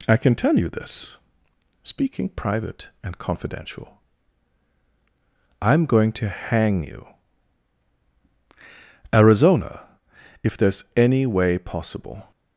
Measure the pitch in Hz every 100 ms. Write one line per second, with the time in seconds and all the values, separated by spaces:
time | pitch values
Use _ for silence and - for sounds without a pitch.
0 | - 113 - 120 277 294 82 - - -
1 | - - _ _ _ _ _ _ - -
2 | 135 - 190 - - 107 110 - - _
3 | 95 85 - 85 - 90 - - - _
4 | _ _ _ _ _ _ _ _ _ _
5 | _ _ _ _ _ _ 104 151 160 113
6 | 110 - 104 - - 113 110 98 76 -
7 | - _ _ _ _ _ _ _ _ _
8 | _ _ _ _ _ _ - - - _
9 | - 110 110 104 98 156 76 - - _
10 | _ _ - _ 113 - 98 - - -
11 | 120 131 131 95 90 90 - 85 - -
12 | - 101 - _ _